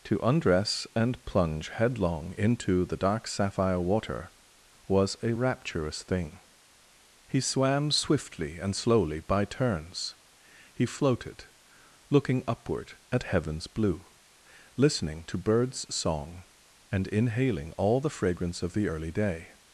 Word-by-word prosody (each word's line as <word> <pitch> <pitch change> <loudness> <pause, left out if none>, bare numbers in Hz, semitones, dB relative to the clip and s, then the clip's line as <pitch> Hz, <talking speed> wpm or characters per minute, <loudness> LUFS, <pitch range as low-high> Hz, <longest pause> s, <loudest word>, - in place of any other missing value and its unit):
To - - +1
undress 110 - +3
and 115 +1 +1
plunge 80 -5 0
headlong 95 - -1
into 105 -4 +2
the 80 - -5
dark 100 +4 +1
sapphire 95 -2 0
water 100 +5 -1 0.6
was 95 0 +3
a 115 0 +1
rapturous 115 - -2
thing. 90 -5 -4 0.9
He 135 - +1
swam 135 +3 +2
swiftly 90 - +1
and 95 +2 -3
slowly 95 -8 +3
by 95 +5 +1
turns, 95 - -3 0.6
he 125 - +1
floated, 125 0 -1 0.6
looking 135 -3 +4
upward 115 - -5 0.2
at 125 0 0
heaven's 80 -2 -2
blue, 105 -7 -1 0.7
listening 85 - +2
to - - -5
birds' 115 +8 +1
song 85 +2 -3 0.5
and 95 -1 0
inhaling 115 - 0
all 100 +7 +3
the 155 +2 -1
fragrance 90 -3 -2
of 90 +1 -4
the 105 -1 +1
early 80 -2 -4
day. 100 -6 -2
100 Hz, 125 wpm, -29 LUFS, 85-120 Hz, 0.9 s, looking